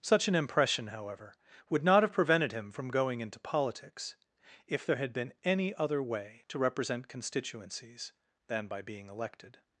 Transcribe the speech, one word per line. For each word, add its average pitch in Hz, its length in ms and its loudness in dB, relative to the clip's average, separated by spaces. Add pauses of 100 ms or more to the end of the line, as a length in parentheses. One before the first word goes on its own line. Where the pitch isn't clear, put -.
Such - 260 4
an 196 80 2
impression, 139 520 2
however, 104 480 -12 (340)
would 147 140 2
not 190 200 8
have 208 80 0
prevented 160 400 4
him 107 200 -6
from 131 180 -8
going 127 320 0
into 110 180 -10
politics, - 760 -4 (520)
if - 180 -4
there 151 120 4
had 127 160 -4
been 127 200 -4 (100)
any 190 320 0
other 147 260 0
way 113 480 -6
to 151 100 -6
represent 127 480 0
constituencies 117 1040 -8 (360)
than 110 200 -4
by 98 140 -8
being 101 260 -12
elected. 107 520 -10 (220)